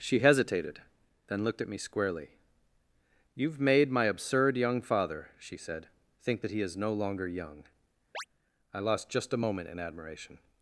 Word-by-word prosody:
She 130 - +2
hesitated, 135 -1 +4 0.5
then 100 +1 -3
looked 115 -1 -2
at - - -3
me - - -7
squarely. - - -4 1.0
"You've 145 +2 -3
made 140 +1 +6
my 120 -3 +3
absurd 130 +5 +3
young 125 0 +2
father," - - -1
she - - -13
said, 80 0 -9 0.3
"think 120 -3 -2
that 110 - -5
he 105 0 -2
is 95 -1 -5
no 105 +2 -1
longer 100 -3 -3
young." 80 -5 -9 1.1
I - - -7
lost 105 0 -1
just - - -2
a 115 -3 0
moment 95 -6 -3
in 85 - -11
admiration. 80 -2 -11
105 Hz, 165 wpm, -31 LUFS, 90-125 Hz, 1.1 s, made